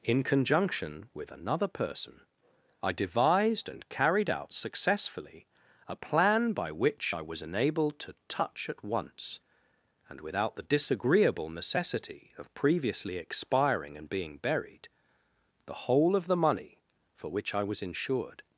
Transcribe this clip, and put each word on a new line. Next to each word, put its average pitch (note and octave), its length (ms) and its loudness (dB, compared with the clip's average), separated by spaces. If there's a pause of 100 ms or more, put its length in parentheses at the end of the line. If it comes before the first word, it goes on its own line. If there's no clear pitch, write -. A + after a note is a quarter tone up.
"In B2+ 200 4
conjunction C3+ 880 0
with D2+ 180 -8
another G2 360 -2
person, - 540 -6 (600)
I F#2+ 100 0
devised D#3 760 2
and - 180 -14
carried F3 440 2
out D2+ 200 -4
successfully - 960 -2 (420)
a - 80 -6
plan G#3+ 580 2
by E2+ 180 -2
which F#2+ 420 0
I E2 100 -2
was D#2+ 220 -6
enabled D3 580 0
to - 140 -10 (140)
touch - 400 -4
at - 160 -10
once, G2+ 560 -4 (680)
and C#2+ 120 -14
without F#2 340 -2
the - 80 -10
disagreeable C3 840 2
necessity - 920 -4
of - 160 -16
previously C3 600 0
expiring F2 800 0
and D2+ 120 -12
being E2 280 -4
buried, - 500 -4 (760)
the - 240 -8
whole D#3 260 6
of F3 120 0
the F3+ 100 2
money D3+ 440 0 (360)
for D#2+ 120 -8
which F#2+ 240 -2
I G2+ 120 0
was G#2 180 -4
insured. G2 600 -4 (160)